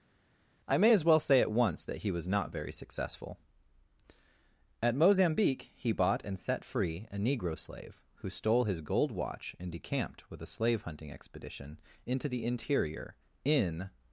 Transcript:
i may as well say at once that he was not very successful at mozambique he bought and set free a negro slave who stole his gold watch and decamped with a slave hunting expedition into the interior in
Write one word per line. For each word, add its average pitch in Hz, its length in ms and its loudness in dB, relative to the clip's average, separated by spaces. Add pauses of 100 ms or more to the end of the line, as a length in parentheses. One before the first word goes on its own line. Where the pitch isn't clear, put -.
(680)
i 143 100 2
may 220 160 6
as 175 140 4
well 160 140 6
say 135 220 6
at - 100 2
once 107 340 2
that - 200 -6
he 107 80 2
was 85 160 -2
not 95 240 0
very 78 220 -6
successful - 640 -8 (1400)
at 120 140 2
mozambique 170 800 4
he - 160 -2
bought 95 340 2
and 95 140 -4
set - 260 -2
free 90 460 -2
a 101 60 -6
negro 98 400 0
slave - 460 -10 (120)
who - 140 -8
stole 113 360 2
his 90 160 -2
gold 117 300 0
watch 71 480 -6
and 90 120 -6
decamped - 580 -6
with 80 120 -10
a 85 60 -8
slave 113 340 0
hunting 76 300 -8
expedition - 680 -12 (280)
into 127 220 -2
the 120 160 -4
interior 120 680 -2 (300)
in 95 460 0 (220)